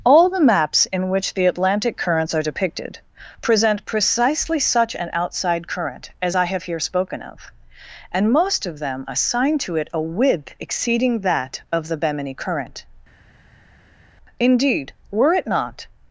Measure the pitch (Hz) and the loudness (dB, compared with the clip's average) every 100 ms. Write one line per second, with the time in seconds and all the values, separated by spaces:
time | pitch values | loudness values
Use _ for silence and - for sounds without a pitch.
0 | 247 302 359 370 277 185 151 - - 185 | 8 8 6 6 6 6 2 0 0 0
1 | 185 190 - - 180 175 185 208 233 - | 0 0 -2 2 2 4 0 2 -2 -2
2 | - 165 160 160 151 - 185 - - - | -2 0 0 -2 -2 -2 -4 -4 -12 -14
3 | _ - - - - 220 220 208 - 214 | _ -20 -20 -6 0 4 4 0 -2 -2
4 | - - 240 302 - 320 - 233 233 - | 0 2 2 0 -2 -2 0 0 0 -2
5 | 170 170 180 - 180 170 170 - 156 135 | -6 -4 -4 -2 -2 -2 -4 -6 -6 -8
6 | - _ 180 180 175 185 - 165 - 185 | -18 _ -2 0 0 -2 -4 -6 -2 -2
7 | 185 127 - - - - - - - - | -2 -6 -12 -16 -20 -20 -20 -20 -20 -20
8 | - 185 214 262 381 - 190 151 143 131 | -6 0 4 4 2 -2 -6 -6 -4 -4
9 | 135 131 - 240 277 311 - 160 151 160 | -6 -4 -2 0 0 0 0 -2 -2 -4
10 | 160 170 269 175 - - - - 240 233 | -2 2 2 2 -4 -14 -10 -6 -2 0
11 | 247 233 185 151 131 - - 165 156 156 | 2 0 0 0 -2 -10 -4 -4 -2 -2
12 | 156 147 143 131 - 160 120 - - - | -2 -2 -6 -6 -4 -4 -6 -12 -20 -20
13 | - - - - - - - - _ _ | -20 -20 -20 -20 -20 -20 -20 -20 _ _
14 | - - - _ 247 254 277 185 135 - | -20 -20 -20 _ 2 4 2 0 -6 -16
15 | - 208 285 359 - 170 120 - - - | -8 0 2 2 0 -2 -2 -8 -20 -20
16 | - | -20